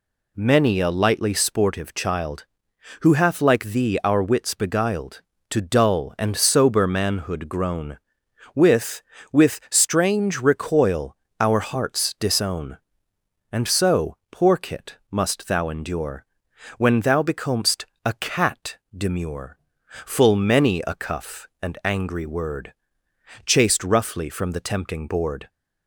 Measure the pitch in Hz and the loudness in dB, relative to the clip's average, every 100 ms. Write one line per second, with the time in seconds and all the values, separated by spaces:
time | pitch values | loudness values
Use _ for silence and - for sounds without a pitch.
0 | _ _ _ 101 110 147 143 95 87 90 | _ _ _ -4 2 4 4 2 0 2
1 | 104 113 107 98 - - 101 92 78 - | 0 2 -2 -2 -2 0 0 0 -10 -6
2 | 95 90 78 73 _ _ _ _ - - | -4 -4 -6 -10 _ _ _ _ -20 0
3 | 160 147 175 - 143 123 110 113 123 95 | 2 4 2 2 2 2 0 -2 0 0
4 | 101 101 95 123 - - 98 107 113 87 | 2 0 2 -2 -2 -6 -4 -2 -2 -4
5 | 65 - _ _ _ 113 90 120 110 90 | -8 -18 _ _ _ -6 0 2 4 2
6 | 67 - 104 98 - 147 135 107 92 95 | -2 -6 -4 0 2 4 4 4 2 0
7 | 98 98 87 82 78 90 92 85 73 69 | -2 -4 -6 -8 -6 -4 -4 -4 -8 -14
8 | _ _ _ _ - - 175 117 - - | _ _ _ _ -8 4 6 4 0 -12
9 | _ - - 139 156 - - - - 160 | _ -20 0 4 4 2 -4 0 2 2
10 | 185 208 202 151 131 139 - 156 110 82 | 0 0 -2 0 0 0 2 2 4 0
11 | 67 _ _ _ 110 110 - 131 104 - | -6 _ _ _ 2 2 0 -6 -4 -4
12 | - - 104 - 101 87 71 69 _ _ | -6 -4 -2 0 -2 -6 -8 -14 _ _
13 | _ _ _ _ _ 113 113 - 185 131 | _ _ _ _ _ -4 -2 0 2 2
14 | 76 - _ - 180 185 - - - - | 0 -8 _ 2 2 2 -2 -12 -12 -20
15 | _ 101 92 - - 90 82 78 78 85 | _ -4 -2 -4 -2 -2 -2 -6 -6 -6
16 | 76 67 _ _ _ _ - - 120 117 | -6 -10 _ _ _ _ -20 0 2 4
17 | 117 139 156 151 - 120 110 - - _ | 2 0 0 -4 -4 -2 -2 -4 -10 _
18 | 113 - - - 165 - - - _ 92 | -6 -6 -8 -2 -2 -2 -16 -18 _ -6
19 | 95 90 82 71 67 - _ _ _ - | -2 -2 -4 -8 -12 -18 _ _ _ -20
20 | - - 120 101 101 127 139 90 76 85 | -8 4 4 6 2 4 2 0 -4 -8
21 | - 73 - - - _ 90 85 98 98 | -8 -8 -10 -18 -20 _ -8 -6 -4 -4
22 | 92 85 78 82 80 69 65 _ _ _ | -4 -6 -6 -6 -6 -8 -12 _ _ _
23 | _ _ _ - - 135 110 - 92 110 | _ _ _ -16 0 4 4 2 2 0
24 | - - 76 - 92 85 - 98 90 80 | 0 -8 -8 -6 -6 -6 -4 -6 -6 -8
25 | 78 87 80 71 - _ _ _ | -4 -4 -4 -6 -14 _ _ _